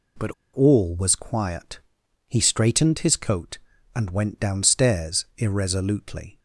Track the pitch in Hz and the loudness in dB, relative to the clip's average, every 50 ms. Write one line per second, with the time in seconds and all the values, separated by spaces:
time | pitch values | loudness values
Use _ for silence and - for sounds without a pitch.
0 | _ _ _ - 117 104 - _ _ _ _ 135 135 147 143 117 92 85 85 85 | _ _ _ -8 -6 -6 -6 _ _ _ _ 4 6 6 6 6 4 0 -4 -2
1 | 95 90 - - - - - 113 104 92 85 - - _ - - _ _ _ _ | 0 0 0 -2 -2 -6 -4 -4 -2 -4 -6 -8 -12 _ -20 -20 _ _ _ _
2 | _ _ _ _ _ _ - 113 - - - - 113 113 - - 156 160 160 - | _ _ _ _ _ _ 0 2 2 2 2 2 2 2 4 4 2 2 2 2
3 | - 165 - - - - 104 87 78 _ - - - _ _ _ _ _ _ 120 | 0 0 0 0 0 -2 -2 -2 -4 _ -18 -18 -18 _ _ _ _ _ _ -4
4 | 107 90 87 101 107 104 - _ - 101 98 98 98 - - - 131 123 107 85 | -4 -2 -2 -2 -2 -2 -2 _ -4 -4 -2 0 0 0 2 2 2 2 2 0
5 | 80 80 85 - - _ _ - 120 104 98 101 98 92 92 95 92 98 104 98 | -4 -6 -6 -6 -8 _ _ -4 -4 -2 0 -2 -2 -2 -2 -2 -2 -2 -4 -4
6 | _ - - 82 - - - _ | _ -12 -12 -12 -12 -14 -20 _